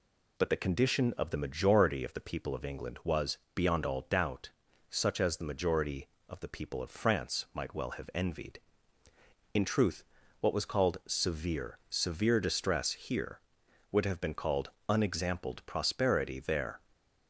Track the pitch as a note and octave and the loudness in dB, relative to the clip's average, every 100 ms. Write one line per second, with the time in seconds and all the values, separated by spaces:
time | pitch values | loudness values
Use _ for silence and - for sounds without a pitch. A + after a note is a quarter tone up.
0 | _ _ _ _ F#2 - F#2+ F2+ C3 - | _ _ _ _ 0 2 0 2 2 2
1 | A#2+ - D2 D2+ C#2+ C#2+ F#2+ G#2+ F2 C#2 | 0 0 -4 -2 -4 2 6 8 6 2
2 | B1 - - D#2+ D2 C2+ C#2+ C2+ B1 B1 | -6 -8 -6 -6 -4 -6 -6 -6 -8 -6
3 | E2 D#2 D2 - _ - F2 E2+ C#2+ C2 | 0 0 0 -6 _ 0 2 2 0 -4
4 | - F#2 D#2 B1+ - _ _ _ _ - | 0 0 0 -4 -16 _ _ _ _ -2
5 | G#2+ - F#2 E2 D#2 C#2+ F2 D#2+ D2 C#2 | -2 2 0 0 -6 -2 2 2 0 -4
6 | - _ - - - - - C2 B1 - | -10 _ -16 -12 -10 -8 -6 -6 -6 0
7 | A2+ G2 B1 - - D2 C#2+ D2+ B1 - | 2 2 -2 -8 -8 -8 -6 -6 -6 -6
8 | C2+ - F#2 D#2 - - _ _ _ _ | -6 -2 -2 -4 -12 -16 _ _ _ _
9 | _ _ - _ _ G#2 G2 - G#2 - | _ _ -20 _ _ 0 2 4 4 2
10 | - _ _ _ G#2+ G2+ - G#2 F#2 - | -18 _ _ _ 0 2 0 4 4 2
11 | - - F#2 D#2+ E2+ D2+ A#1+ - _ - | -6 -2 0 0 -2 -2 -4 -12 _ -4
12 | F#2 D#2+ G#2+ A#2 F2 - G2 D#2+ - - | -4 0 4 4 2 0 0 0 -2 -6
13 | - A#2 A#1+ - _ _ _ _ _ G2+ | -4 -4 -4 -10 _ _ _ _ _ 2
14 | G2 F2+ E2 D2+ E2 C#2+ D2 _ - G#2+ | 2 -2 -4 -2 0 0 -2 _ 0 2
15 | G#2 E2 F2+ E2+ - - - E2 D2+ - | 2 0 -2 -2 -4 -8 -6 -4 -4 0
16 | B2+ E2+ C2 C2 C2+ D2+ A#1+ - _ _ | 2 2 0 -4 -2 0 -2 -8 _ _
17 | _ _ | _ _